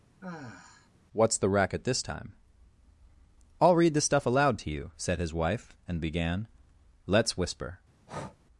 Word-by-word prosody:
"What's 110 0 +3
the 100 - +1
racket 95 -1 +1
this - - 0
time?" - - -12 1.2
"I'll 170 +3 +8
read 170 -2 +4
the 150 - +3
stuff 145 -1 +2
aloud 135 -2 +3
to - - -9
you," 75 0 -8
said 85 +4 -3
his 85 -3 -5
wife; 80 -1 -3
and 85 -2 -5
began: 85 +6 -3 0.6
"Let's 110 +4 +3
Whisper!" 90 0 -6
95 Hz, 135 wpm, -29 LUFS, 85-120 Hz, 1.2 s, I'll